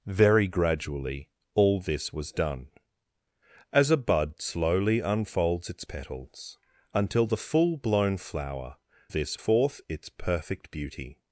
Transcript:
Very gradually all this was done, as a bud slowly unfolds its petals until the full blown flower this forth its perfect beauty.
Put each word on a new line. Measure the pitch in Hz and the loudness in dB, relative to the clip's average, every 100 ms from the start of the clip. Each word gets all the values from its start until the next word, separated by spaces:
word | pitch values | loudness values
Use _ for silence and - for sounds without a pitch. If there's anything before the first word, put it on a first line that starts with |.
Very | - 95 107 110 98 | -4 4 6 6 4
gradually | 90 85 80 - 71 67 69 69 _ _ | 2 0 0 -4 -6 -6 -8 -12 _ _
all | - 101 98 | 4 4 4
this | - 80 - | -2 -4 -4
was | 76 73 | -8 -6
done, | - 78 65 69 _ _ _ _ _ _ _ _ - _ | -2 -2 -4 -10 _ _ _ _ _ _ _ _ -20 _
as | 143 143 | 2 4
a | 156 | 2
bud | 117 82 76 - | 4 2 2 -6
slowly | - 85 82 92 104 110 | -8 -2 0 2 2 0
unfolds | 87 107 104 - 85 87 87 | 0 -2 -2 0 0 0 -6
its | 87 | -12
petals | - 71 65 65 65 - - - _ _ _ | -10 -12 -10 -12 -12 -18 -20 -20 _ _ _
until | 101 101 117 113 | -2 0 0 2
the | 107 | -2
full | - 160 170 160 | 0 2 2 0
blown | 113 104 101 95 | 0 2 2 0
flower | - 80 71 67 64 - _ _ _ | -6 -6 -6 -8 -10 -14 _ _ _
this | 80 71 | -4 -4
forth | - - 113 139 - - | -4 2 2 2 -2 -10
its | 78 - | -10 -10
perfect | - - 85 - 98 - | -8 -2 -2 -4 -10 -8
beauty. | 78 71 - 65 - _ | -8 -8 -10 -14 -16 _